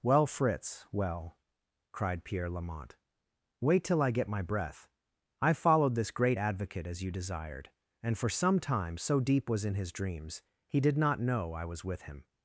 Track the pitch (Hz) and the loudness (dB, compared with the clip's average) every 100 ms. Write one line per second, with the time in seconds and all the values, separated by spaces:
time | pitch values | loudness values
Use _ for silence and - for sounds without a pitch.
0 | 120 143 147 - 131 87 - - - 101 | 6 6 4 2 0 2 -6 -14 -6 -2
1 | 95 85 82 _ _ _ _ _ _ - | 0 -2 -8 _ _ _ _ _ _ -4
2 | 95 90 - 92 87 87 85 78 64 - | -4 -4 -4 -4 -4 -4 -6 -8 -12 -18
3 | _ _ _ _ _ _ 131 185 - 165 | _ _ _ _ _ _ 2 2 2 2
4 | 135 117 110 104 90 104 78 - - _ | 2 2 -2 -2 -2 -2 -4 -10 -20 _
5 | _ _ _ _ 147 160 170 160 143 117 | _ _ _ _ 2 4 4 4 4 2
6 | 104 - 123 110 104 98 98 92 80 87 | -2 2 2 4 0 -2 -6 -6 -6 -4
7 | 95 90 90 85 78 67 67 _ _ _ | -4 -4 -4 -6 -6 -10 -14 _ _ _
8 | 117 110 117 - 180 190 - 120 82 85 | -2 0 0 0 2 2 0 -2 -2 -6
9 | - 143 127 139 - 110 107 98 90 - | 0 0 4 2 2 -2 0 -2 -4 -4
10 | 98 82 78 - _ _ _ 143 139 143 | -4 -4 -10 -14 _ _ _ 2 2 2
11 | 151 131 120 123 85 80 85 85 92 90 | 0 2 0 0 -2 -4 -6 -6 -6 -6
12 | - 71 - _ | -8 -16 -18 _